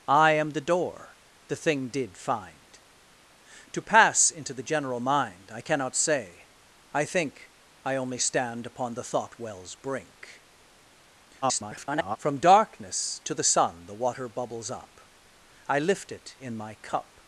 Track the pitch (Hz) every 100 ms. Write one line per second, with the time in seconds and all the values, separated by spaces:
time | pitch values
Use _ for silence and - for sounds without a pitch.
0 | - 143 156 151 156 147 139 175 135 -
1 | - - - - - 143 165 143 131 139
2 | 113 - - 117 90 - - - - -
3 | - - - - - - - - - 214
4 | 190 - - 165 139 123 113 151 135 120
5 | 127 143 117 90 - 113 - 151 131 -
6 | - 143 95 85 - - - - - 139
7 | 151 185 147 - - _ _ - 135 135
8 | 127 123 - 147 123 117 117 - 123 117
9 | - 139 107 - 113 95 90 - 135 131
10 | 87 - - - - - - - - -
11 | - - - - - - 104 110 - 147
12 | 101 110 151 143 170 196 220 - 95 -
13 | - - - 156 - 180 123 85 87 104
14 | 123 120 123 117 120 117 113 107 - -
15 | - - - - - - - 139 160 190
16 | - 98 - - 131 113 107 107 - 151
17 | - -